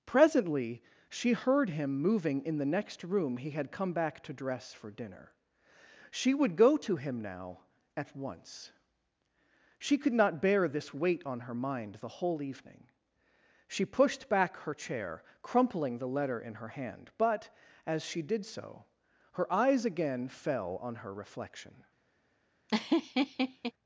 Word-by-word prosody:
Presently 170 - +5 0.3
she 240 0 +1
heard 260 -1 +3
him 140 -3 -2
moving 165 -7 +2
in 160 -2 -2
the 140 - -1
next 185 +9 -2
room 175 -10 0
he 155 +4 -7
had 145 -3 -4
come 190 -3 -3
back 165 -3 -2
to 155 - -9
dress 130 -2 -6
for 110 - -14
dinner. 105 -5 -14 0.8
She 260 - +3
would 275 - +2
go 245 +8 +9
to 200 - -1
him 135 -5 -5
now, 90 -3 -10 0.4
at 150 0 -7
once 135 -11 -11 1.1
she 285 - +3
could 285 0 +1
not 200 -9 +4
bear 190 -3 +5
this 150 0 -6
weight 175 +3 +1
on 125 -3 -6
her 120 -1 -9
mind 120 -5 -5
the - - -12
whole 175 -5 -1
evening. 135 -3 -11 0.8
She 195 - 0
pushed 270 +4 +3
back 190 -3 +3
her - - -6
chair, - - -6 0.2
crumpling 175 - +2
the 130 0 -5
letter 140 0 -1
in 115 -2 -11
her 110 0 -11
hand; 130 +3 -10
but 225 0 +2 0.4
as 160 -1 -1
she 160 +2 -4
did 200 +6 -2
so, 220 - -13 0.5
her - - -2
eyes 265 -3 +5
again 145 - -1
fell 95 -7 -3
on 120 -1 -7
her 95 -4 -11
reflection. 100 0 -13
155 Hz, 150 wpm, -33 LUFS, 125-205 Hz, 1.1 s, go